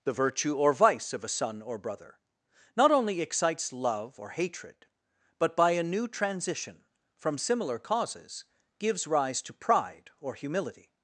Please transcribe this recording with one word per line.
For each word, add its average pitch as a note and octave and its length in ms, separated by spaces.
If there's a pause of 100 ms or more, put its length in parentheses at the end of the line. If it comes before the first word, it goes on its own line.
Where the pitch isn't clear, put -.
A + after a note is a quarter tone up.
The C3 100
virtue C3+ 440
or C#3+ 160
vice C#3+ 400
of A2+ 140
a - 80
son A2 280
or A2+ 160
brother G2+ 420 (560)
not C#4+ 140
only A3 300
excites E3 540
love B2 440
or G#2 120
hatred, - 560 (520)
but E3 200
by E3+ 140
a F3 120
new G3 240
transition, F#3 760 (340)
from D3 200
similar F3+ 400
causes, - 680 (320)
gives G#3 300
rise C3+ 340
to - 120
pride G2+ 560 (120)
or C3 140
humility. D3 560 (120)